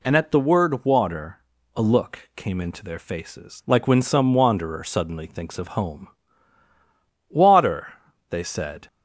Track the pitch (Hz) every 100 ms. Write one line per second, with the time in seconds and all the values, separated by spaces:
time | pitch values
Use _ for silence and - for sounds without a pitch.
0 | 127 151 156 147 139 175 175 135 135 131
1 | 92 82 76 - _ _ _ - 110 120
2 | - - - - 107 90 87 - 90 82
3 | - 85 - - - - - 123 131 127
4 | 123 147 131 127 127 101 82 80 - 101
5 | 82 82 80 - 85 - 85 - 90 73
6 | 95 _ _ _ _ _ _ _ _ _
7 | _ _ _ 147 196 190 123 76 - -
8 | _ _ _ 87 87 - 76 76 - _